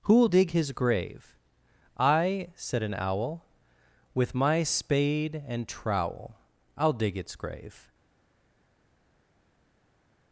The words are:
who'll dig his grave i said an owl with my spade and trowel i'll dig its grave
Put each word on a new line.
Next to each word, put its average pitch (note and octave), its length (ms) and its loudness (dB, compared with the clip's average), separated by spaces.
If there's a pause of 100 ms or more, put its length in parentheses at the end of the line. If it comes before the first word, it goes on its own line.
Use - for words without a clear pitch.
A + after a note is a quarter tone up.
who'll A#3 240 6
dig F3+ 260 4
his D3+ 240 0
grave G#2 640 -2 (640)
i F3 560 2
said - 280 -4
an G#2 120 -4
owl G2 520 -4 (640)
with B2+ 220 0
my D3+ 280 2
spade D3+ 840 -2
and A#2+ 220 -4
trowel - 680 -4 (400)
i'll D3+ 160 2
dig G#2+ 240 -2
its - 200 -8
grave E2 520 -12 (2500)